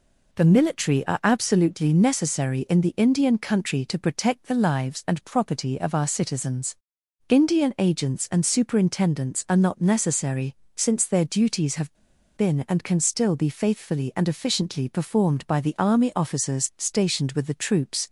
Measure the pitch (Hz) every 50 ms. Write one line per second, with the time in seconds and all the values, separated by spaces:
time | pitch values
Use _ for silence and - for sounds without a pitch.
0 | _ _ _ _ _ _ _ - 170 165 180 247 302 320 - - - - 143 135
1 | - - 87 - - 202 240 226 - - 214 185 175 165 170 - 156 151 156 170
2 | 208 269 269 - 170 156 - - 139 131 131 131 - - 175 175 175 175 - -
3 | 220 247 262 277 277 262 240 214 - - 214 190 - - - 135 131 - - 175
4 | - 170 - - - 233 - _ _ - 254 247 214 170 143 135 131 131 156 -
5 | - - 180 151 _ - - 254 226 - 151 - - 131 131 - 175 165 170 156
6 | 147 143 - - 131 - 143 131 - 135 127 127 127 - - _ _ _ _ _
7 | _ _ _ _ _ _ 247 269 311 311 339 320 294 262 - - 190 185 165 -
8 | 147 135 131 - - - - 175 170 - - 254 233 - - 214 190 175 - -
9 | 196 170 151 143 131 131 - - - - 185 185 190 185 - _ 170 190 220 220
10 | - 175 151 - - 139 135 131 131 135 - _ - _ _ - - 233 226 220
11 | - - 202 180 165 151 - 202 226 220 - - 160 143 - 160 156 151 _ _
12 | _ _ _ _ _ _ _ - 208 185 151 139 135 - 180 175 - - 185 170
13 | - - - - 233 208 165 139 156 151 - - - 208 214 - - - 165 143
14 | 135 127 - - 180 170 160 - - 254 - - 175 170 - 143 131 131 - 180
15 | 156 - - 220 202 170 143 135 - - 156 147 139 151 - - 185 202 226 233
16 | 247 247 - 185 160 - - 139 - - 135 135 - - _ - - - - 220
17 | 196 175 - - 143 131 135 147 139 151 139 _ - - 220 170 131 _ - -
18 | - -